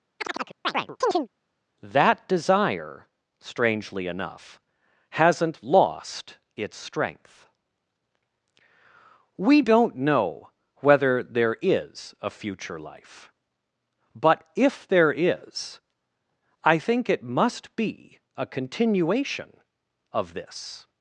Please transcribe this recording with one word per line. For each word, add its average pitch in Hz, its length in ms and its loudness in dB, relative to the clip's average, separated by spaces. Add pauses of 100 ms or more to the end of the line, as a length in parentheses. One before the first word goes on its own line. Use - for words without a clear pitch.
(1800)
That 143 440 0
desire, 143 800 -2 (320)
strangely 107 680 -4
enough, 87 520 -10 (520)
hasn't 165 520 2
lost 120 760 0 (180)
its 104 200 -8
strength. - 720 -10 (1900)
We 277 240 4
don't 226 360 4
know 123 540 0 (280)
whether 135 460 4
there 113 380 0
is 101 580 -2
a 104 120 -6
future 92 480 -10
life, - 520 -20 (840)
but 156 280 2 (120)
if 254 320 0
there 165 260 4
is, - 680 -4 (840)
I 160 160 4
think 233 320 -2
it - 120 -2
must 147 520 -2
be - 440 -6 (160)
a 127 120 -6
continuation 185 1040 -2 (600)
of 92 220 -4
this." - 540 -14 (140)